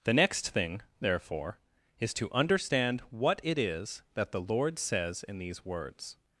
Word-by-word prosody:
The - - +4
next - - +6
thing 90 +5 -1 0.2
therefore - - -2 0.4
is 115 0 -1
to 115 -4 -2
understand 130 -5 +3
what 135 - +2
it 165 -2 +1
is 80 -10 -2
that - - -1
the 95 - -2
Lord 135 - 0
says 85 0 0
in 100 0 -10
these 90 0 -8
words. 90 -3 -8
115 Hz, 160 wpm, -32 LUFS, 90-140 Hz, 0.4 s, next